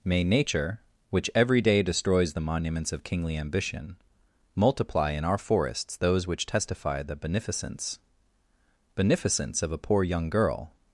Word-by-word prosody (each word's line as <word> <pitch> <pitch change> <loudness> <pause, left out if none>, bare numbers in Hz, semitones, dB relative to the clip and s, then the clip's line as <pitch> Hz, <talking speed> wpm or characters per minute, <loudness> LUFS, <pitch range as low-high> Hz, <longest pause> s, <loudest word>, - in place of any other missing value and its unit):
May 90 -1 +2
nature, 95 - +1 0.3
which - - +1
every 120 +2 +6
day 105 -2 +5
destroys 90 -2 +2
the 80 - -5
monuments 80 0 -3
of - - -9
kingly 85 -3 -3
ambition, 75 -1 -4 0.6
multiply 75 - +2
in 75 +2 -4
our 95 +3 +2
forests 100 - -1
those 90 0 +2
which 85 -3 -2
testify 70 -1 -2
the 75 +1 -9
beneficence 80 +9 -4 1.0
beneficence - - +2
of 85 -1 -2
a 80 - -4
poor 100 +5 +2
young 85 -3 -2
girl! - - 0
85 Hz, 145 wpm, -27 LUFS, 80-95 Hz, 1.0 s, every